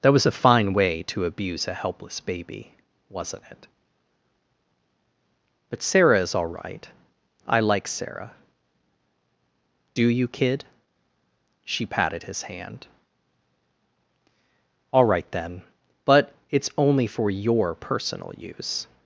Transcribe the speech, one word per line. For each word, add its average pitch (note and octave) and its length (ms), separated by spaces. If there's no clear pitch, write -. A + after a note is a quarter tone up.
That C#3 100
was C#3 140
a - 60
fine A2+ 420
way F2+ 300
to - 220
abuse F2 420
a F2+ 60
helpless - 460
baby, - 540
wasn't - 420
it?" - 160
"But - 120
Sarah D#3 380
is F2+ 160
all F2 120
right. E2+ 420
I A2+ 120
like G#2 280
Sarah." - 460
"Do A#2+ 140
you, A#2+ 200
Kid?" C3 380
She - 220
patted E2+ 380
his - 200
hand. F#2 440
"All C3 140
right, F#2 260
then, F2 320
but C#3 300
it's C#3 280
only C#3 300
for G#2+ 220
your G2+ 460
personal - 600
use." - 520